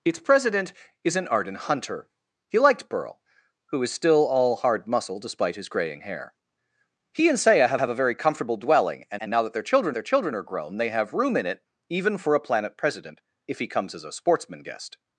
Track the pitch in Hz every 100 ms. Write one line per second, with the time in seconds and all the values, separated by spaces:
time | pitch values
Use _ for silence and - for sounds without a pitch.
0 | 165 165 - 269 254 202 208 - - _
1 | 170 175 185 113 95 95 - 143 - 87
2 | - _ _ _ _ 214 277 247 - 98
3 | 62 - _ _ _ _ _ 143 123 -
4 | 165 151 139 131 123 113 127 107 98 120
5 | - 98 101 - 95 101 92 101 82 73
6 | 98 82 - _ _ _ _ _ _ _
7 | _ - 330 262 226 185 120 135 135 117
8 | 131 113 156 151 123 113 117 151 92 69
9 | - 104 107 117 110 110 104 269 185 117
10 | - 277 180 107 87 90 76 101 117 113
11 | 107 170 269 175 90 90 _ _ _ 175
12 | 196 202 156 147 - 113 104 - 151 98
13 | 80 - _ _ - 131 120 117 98 87
14 | 78 - - 165 - 80 71 53 - -
15 | _